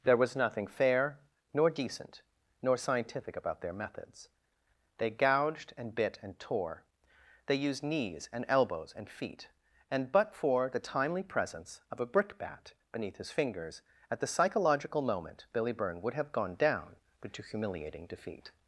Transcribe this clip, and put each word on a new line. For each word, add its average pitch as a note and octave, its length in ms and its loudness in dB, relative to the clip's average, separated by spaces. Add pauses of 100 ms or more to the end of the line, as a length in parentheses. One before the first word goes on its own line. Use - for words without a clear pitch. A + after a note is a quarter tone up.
There B2+ 140 8
was B2 180 4
nothing A2+ 320 0
fair, C3+ 520 2 (340)
nor D#3 160 6
decent, - 520 -6 (400)
nor B2+ 160 4
scientific A#2+ 580 -2
about - 260 -4
their F2 120 -4
methods. - 560 -12 (680)
They A2+ 120 0
gouged C#3 680 2
and A#2 160 -8
bit G#2+ 300 0
and G2 160 -12
tore. F2 440 -4 (640)
They C#3 80 4
used C#3 280 -2
knees B2+ 500 -4
and A#2+ 140 -6
elbows G#2 480 2
and G#2 140 -10
feet, - 380 -10 (440)
and C3+ 200 -2
but G#3+ 220 6
for C3 360 2
the B2 100 -2
timely D#3 440 -2
presence - 580 -4 (100)
of - 80 -10
a B2 60 -2
brickbat - 680 0 (180)
beneath G#2+ 260 -6
his - 140 -10
fingers F#2+ 520 -2 (300)
at A#2 80 -4
the - 80 -2
psychological E3 760 2
moment G2 520 -2
Billy A#2 200 0
Byrne F2+ 280 -2
would A#2 120 -2
have C#3+ 180 -4
gone G2 240 -2
down B2+ 400 2 (260)
but G#2+ 120 -10
to G#2 100 -10
humiliating E2+ 640 -4
defeat. - 440 -12 (160)